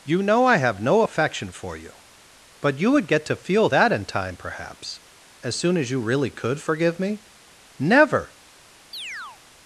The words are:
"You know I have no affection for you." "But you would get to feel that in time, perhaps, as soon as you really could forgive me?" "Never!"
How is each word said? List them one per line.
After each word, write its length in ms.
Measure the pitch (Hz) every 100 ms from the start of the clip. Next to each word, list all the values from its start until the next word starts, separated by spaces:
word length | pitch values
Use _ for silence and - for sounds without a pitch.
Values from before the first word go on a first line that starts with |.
"You 200 | 135 175
know 240 | 202 226 254
I 100 | 214
have 240 | 127 101
no 220 | 117 202
affection 500 | - - 151 - 101
for 240 | - 92
you." 180 | 82 80 - - - - - - -
"But 180 | 143 139
you 100 | 208
would 140 | 285
get 200 | 185 151
to 100 | -
feel 320 | 123 - 202
that 260 | 180 139 226
in 140 | 139
time, 320 | 98 107 92 90
perhaps, 640 | 87 - 82 - - - - - - -
as 160 | 127 -
soon 200 | 175 180
as 120 | 120
you 120 | 131
really 280 | 110 135 120
could 320 | - 113 147
forgive 380 | - 160 170 170
me?" 240 | 190 208 - - - - - -
"Never!" 560 | 143 254 302 127 - - - - - - - 988 - - 1077 - - -